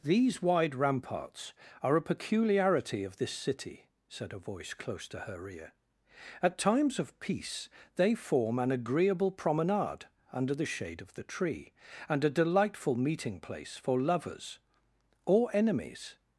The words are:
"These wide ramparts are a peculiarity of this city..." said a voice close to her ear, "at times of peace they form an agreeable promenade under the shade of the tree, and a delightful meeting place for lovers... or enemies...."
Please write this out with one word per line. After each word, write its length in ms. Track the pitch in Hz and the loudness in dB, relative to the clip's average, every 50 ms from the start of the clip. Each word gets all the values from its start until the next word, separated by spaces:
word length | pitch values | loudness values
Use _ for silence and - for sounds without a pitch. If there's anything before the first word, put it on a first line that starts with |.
| - | 2
"These 380 | 143 185 233 254 254 185 - | 2 4 4 4 2 0 0
wide 320 | 175 175 175 170 165 156 131 | 0 2 4 4 2 0 2
ramparts 800 | 123 143 139 139 127 - - 107 80 67 - - - - - - _ - - - - - | 2 2 2 2 0 -2 -4 -8 -8 -8 -10 -14 -16 -16 -16 -18 _ -20 -20 -10 -4 0
are 120 | 127 147 | 2 2
a 60 | 165 | 2
peculiarity 1000 | 160 - 170 - - - 220 220 226 220 202 196 185 196 180 135 - - - 104 98 | 2 0 -4 -4 -2 0 2 2 4 4 4 4 4 4 4 2 0 -2 -4 -4 -4
of 140 | 95 - | -6 -4
this 140 | - 127 - | -4 -4 -4
city..." 580 | - - - - 127 - - - - - - _ _ _ _ | -4 -4 -2 -4 -4 -4 -6 -14 -14 -16 -20 _ _ _ _
said 260 | _ - - 110 92 - | _ -12 -10 -10 -10 -10
a 60 | 98 | -10
voice 340 | - - 101 87 95 - - | -10 -10 -10 -10 -10 -12 -12
close 340 | - - 131 101 - - - | -8 -8 -8 -8 -8 -10 -12
to 120 | - - | -12 -12
her 260 | - - 98 85 90 | -10 -10 -10 -10 -10
ear, 260 | 98 95 80 80 - _ _ _ _ _ _ _ _ - - - - - - | -12 -12 -12 -16 -16 _ _ _ _ _ _ _ _ -20 -20 -18 -18 -6 2
"at 160 | - 180 180 | 2 2 2
times 400 | - - 196 220 277 302 277 - | 4 2 4 4 4 2 2 0
of 220 | - 151 - _ _ | -2 -6 -6 _ _
peace 500 | - - 185 87 - - - - - - - - - _ _ | -4 -4 -4 -4 -4 -8 -10 -10 -12 -14 -18 -20 -20 _ _
they 180 | - 180 214 233 | 2 4 4 4
form 420 | - - - 160 131 113 110 120 | 0 0 2 2 2 4 4 2
an 140 | 127 123 131 | 2 2 2
agreeable 600 | 131 127 117 113 127 160 185 202 190 170 196 190 | 2 0 0 0 2 4 4 4 4 2 0 -2
promenade 760 | 185 - - 170 151 156 165 180 208 208 151 82 - - - - _ _ _ _ - | -2 0 0 2 2 2 2 2 2 0 0 -2 -4 -8 -14 -20 _ _ _ _ -4
under 220 | 127 131 127 143 | -2 -2 0 0
the 100 | 139 160 | -2 -2
shade 360 | - - - 101 85 85 82 | -4 -4 -6 -6 -8 -8 -12
of 120 | 98 - - | -14 -14 -14
the 100 | - - | -14 -12
tree, 500 | - - - 185 165 120 73 - - _ _ - - - - - - | -10 -6 -4 -4 -4 -4 -6 -10 -16 _ _ -20 -20 -16 -16 -4 -2
and 140 | 156 143 143 | 0 2 2
a 60 | 151 | 2
delightful 680 | 139 170 165 165 175 196 208 208 202 - - 156 123 | 4 4 2 4 6 4 4 4 0 -4 -2 0 2
meeting 440 | 120 127 147 160 - - 123 98 85 | 2 2 0 -2 -2 -4 -8 -8 -8
place 380 | - - - 78 73 - - | -10 -10 -10 -10 -10 -12 -14
for 220 | - - - 127 127 | -6 0 0 2 2
lovers... 600 | 131 160 180 170 - 92 - - - - - - _ _ _ _ _ _ _ _ _ _ _ _ _ | 2 2 0 0 -2 -6 -12 -10 -12 -16 -16 -18 _ _ _ _ _ _ _ _ _ _ _ _ _
or 240 | - 185 226 240 - - | 4 4 6 4 4 2
enemies...." 680 | 202 220 226 185 113 76 62 62 - - - - _ _ _ _ | 4 4 4 2 0 -2 -6 -12 -14 -14 -16 -18 _ _ _ _